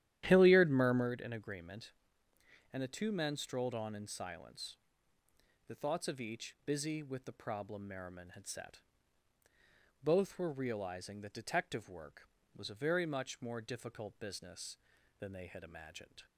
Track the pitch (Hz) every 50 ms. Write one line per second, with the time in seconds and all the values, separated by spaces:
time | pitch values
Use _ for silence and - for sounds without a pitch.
0 | _ _ _ _ - - 185 185 185 185 185 185 180 156 135 131 127 123 123 123
1 | 123 120 123 - - 117 117 110 104 - 101 90 85 82 95 110 - - _ _
2 | _ _ _ _ _ _ _ _ _ - - - _ _ - 131 131 127 - -
3 | 214 220 208 180 156 147 147 143 - - - 127 123 127 117 113 110 107 107 104
4 | 104 104 - - 101 90 85 82 67 57 - - - - - _ _ _ _ _
5 | _ _ _ _ _ _ _ _ _ _ _ _ _ - 120 - - 147 160 175
6 | - - 156 127 123 107 113 113 - - - _ _ - 147 143 143 156 156 156
7 | 151 135 131 127 - 135 107 - - 123 110 104 101 98 107 98 101 98 95 95
8 | 92 90 90 90 87 87 - 104 98 - - 92 85 82 - - _ _ _ _
9 | _ _ _ _ _ _ _ _ _ _ _ _ _ _ _ _ _ _ _ _
10 | 131 143 165 190 196 - - - 180 170 139 131 131 123 113 104 98 90 90 92
11 | 95 - 101 104 101 104 - - - - - 175 180 _ - 120 98 - 92 85
12 | 76 73 _ - - _ _ _ _ _ _ - 104 - 104 107 139 156 170 180
13 | 175 160 143 135 131 - - _ 127 117 117 117 110 - 127 113 - 123 - -
14 | 110 101 - _ 110 101 92 - - 90 90 - - - - _ _ _ _ _
15 | _ _ _ _ 104 98 95 92 90 85 - 92 87 80 82 82 80 78 82 -
16 | - _ _ - - _ _